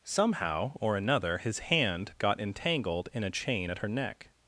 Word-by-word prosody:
Somehow 200 - +1
or 110 -2 0
another 90 -3 +2
his 110 +3 -3
hand 105 - +2
got 100 -1 +2
entangled 105 - -1
in 115 - -3
a 95 - -2
chain 90 -5 -1
at 90 - -4
her 105 - -3
neck. 130 +4 -4
105 Hz, 175 wpm, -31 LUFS, 95-130 Hz, -, another